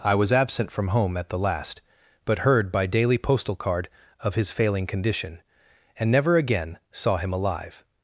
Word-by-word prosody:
I 100 Hz, -1 st, +3 dB
was 100 Hz, +3 st, +3 dB
absent 125 Hz, -4 st, +3 dB
from 100 Hz, -2 st, -3 dB
home 100 Hz, -4 st, +1 dB
at 90 Hz, 0 st, -7 dB
the 90 Hz, -, -4 dB
last, 100 Hz, 0 st, -2 dB, 0.4 s
but 110 Hz, -1 st, 0 dB
heard 115 Hz, -8 st, +3 dB
by 95 Hz, 0 st, +1 dB
daily 115 Hz, +6 st, +2 dB
postal 120 Hz, -5 st, 0 dB
card 90 Hz, -2 st, -3 dB, 0.3 s
of 105 Hz, -, -3 dB
his 110 Hz, -4 st, +4 dB
failing 100 Hz, -4 st, 0 dB
condition; 95 Hz, -5 st, -3 dB, 0.6 s
and 110 Hz, 0 st, 0 dB
never 145 Hz, +7 st, +5 dB
again 100 Hz, -, -1 dB
saw 95 Hz, -, +2 dB
him 95 Hz, +2 st, -5 dB
alive. 95 Hz, -2 st, -5 dB
100 Hz, 180 wpm, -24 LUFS, 95-115 Hz, 0.6 s, never